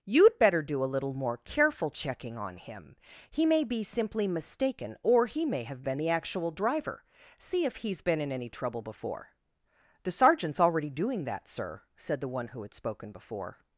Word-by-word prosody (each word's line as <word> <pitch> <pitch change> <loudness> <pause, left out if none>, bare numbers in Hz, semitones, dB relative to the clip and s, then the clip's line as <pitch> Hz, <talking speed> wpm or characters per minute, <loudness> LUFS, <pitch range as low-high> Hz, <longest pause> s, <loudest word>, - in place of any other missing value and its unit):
"You'd 390 - +7
better 170 -6 +6
do 140 -3 -2
a 135 - 0
little 135 0 -2
more 125 -3 -3
careful 295 - +2
checking 125 -5 -4
on 100 -5 -8
him. 95 -8 -15 0.3
He 315 +3 +1
may 320 -1 +5
be 235 -4 -3
simply 215 0 0
mistaken, 195 - -1
or 240 0 +6
he 310 +7 -2
may 250 - -2
have 130 +2 -11
been 135 +1 -3
the 155 +2 -1
actual 165 +1 0
driver. 235 - -2 0.3
See 360 -3 0
if 265 - -3
he's 200 -7 -4
been 165 -3 +1
in 145 -1 -3
any 125 -2 -5
trouble 120 0 -5
before." 110 -1 -9 0.7
"The 185 - -1
sergeant's 200 - +5
already 165 -3 +4
doing 180 - -3
that, - - -5
sir," - - -3
said - - -3
the 135 -3 -5
one 125 -2 -5
who 125 -4 -11
had 105 - -13
spoken 110 0 -4
before. 90 - -10
160 Hz, 190 wpm, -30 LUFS, -, 0.7 s, You'd